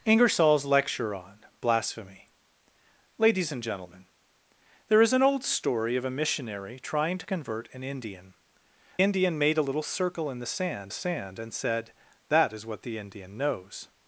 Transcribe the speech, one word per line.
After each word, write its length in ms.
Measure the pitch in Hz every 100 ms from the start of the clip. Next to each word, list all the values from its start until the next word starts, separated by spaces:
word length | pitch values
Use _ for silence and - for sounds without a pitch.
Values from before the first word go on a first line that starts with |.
Ingersoll's 600 | - 220 240 - 160 151
Lecture 480 | 139 139 - - 110
on 280 | 98 90 104 - _
"Blasphemy" 680 | 120 113 - - 95 95 - _ _ _ _ _ _ _ _ -
Ladies 320 | 220 190 160
and 100 | 131
Gentlemen: 460 | 113 98 90 92 92 _ _ _ _ _ _ _ _
There 120 | 214
is 140 | 226
an 80 | 254
old 220 | 269 277
story 520 | - - 143 120 113
of 80 | 123
a 60 | 127
missionary 720 | 131 151 - 120 101 98 131
trying 380 | - 151 160 185
to 60 |
convert 440 | - 185 127 110 117
an 120 | 127
Indian. 500 | 131 139 113 92 92 _ _ _ _ _ _ -
Indian 360 | 196 190 185 156
made 200 | 147 156
a 100 | 139
little 160 | 139
circle 460 | 151 - 180 180 151
in 100 | 123
the 60 |
sand 480 | 120 - 180 113 98
sand 500 | - 180 156 98 92
and 160 | 113
said, 380 | - 123 113 113 _ _ _ _
"That 240 | 156 131
is 140 | 107 110
what 160 | 107
the 160 | 123 110
Indian 400 | 101 98 95 104
knows." 500 | 143 107 95 - - _